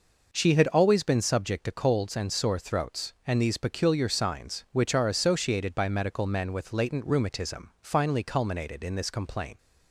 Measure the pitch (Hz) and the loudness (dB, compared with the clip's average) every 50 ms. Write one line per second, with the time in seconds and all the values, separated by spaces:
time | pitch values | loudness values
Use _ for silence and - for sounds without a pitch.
0 | _ _ _ _ _ _ - - - 170 151 156 156 - - 151 185 202 214 190 | _ _ _ _ _ _ -6 2 4 4 6 6 4 6 6 6 6 6 6 4
1 | 151 - 135 117 - - 127 117 98 - 101 - _ - - - - 135 120 104 | 2 2 2 2 2 2 0 0 0 -2 -4 -4 _ -8 -6 0 2 2 2 2
2 | 101 101 - 113 101 95 - - - 113 98 90 - - - 92 76 60 - - | 0 -4 -4 -4 -4 -2 -2 0 0 0 0 -2 -2 -2 -2 -2 -2 -4 -6 -10
3 | - - _ _ _ - 123 120 117 117 107 - - 123 - - 170 165 160 151 | -10 -10 _ _ _ 0 0 2 2 2 0 -2 -4 -6 -2 2 2 2 2 2
4 | 131 107 - - 113 95 78 69 58 - - - - _ - 127 120 - - 135 | 0 -2 0 0 -2 -2 -4 -6 -10 -12 -12 -12 -12 _ 0 0 2 2 2 2
5 | 123 107 98 - - 175 180 160 - - 110 98 92 95 90 - 98 98 101 101 | 2 2 0 2 2 2 2 2 0 0 0 0 -2 -2 -2 -2 -2 0 0 0
6 | 98 98 _ - 104 98 98 95 92 92 95 95 - - - 110 117 127 151 139 | -2 -2 _ -2 -2 0 0 -2 -2 -2 -4 -6 -6 -4 -2 -2 -2 0 -2 -6
7 | - - 143 143 113 95 - - 90 - - - - - _ _ _ - - 151 | -2 0 0 0 0 -2 -4 -6 -6 -8 -8 -12 -16 -20 _ _ _ 0 0 2
8 | 147 151 143 123 104 - - 143 120 101 92 87 78 76 - 71 - 107 95 95 | 2 2 0 -2 -2 -2 -2 -2 0 0 -2 -4 -6 -8 -8 -8 -6 -4 -4 -4
9 | 92 - - 113 98 - - 104 87 80 78 _ _ _ _ _ _ _ | -4 -4 -6 -6 -8 -6 -6 -8 -8 -8 -12 _ _ _ _ _ _ _